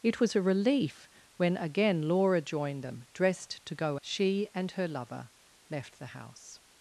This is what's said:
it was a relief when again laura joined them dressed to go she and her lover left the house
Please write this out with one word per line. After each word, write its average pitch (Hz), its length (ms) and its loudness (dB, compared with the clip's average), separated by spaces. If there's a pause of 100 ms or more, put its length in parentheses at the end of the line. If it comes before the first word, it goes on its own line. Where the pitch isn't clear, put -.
it 226 160 2
was 226 160 2
a 208 60 4
relief 196 680 2 (280)
when 175 200 2
again 170 460 2
laura 185 380 4
joined 143 420 -4
them 123 300 -10
dressed - 520 0
to 165 100 -8
go 147 260 -2
she 196 540 0
and 185 180 -2
her 180 140 -2
lover 127 440 -8 (380)
left - 300 -10
the 131 80 -12
house - 520 -16 (220)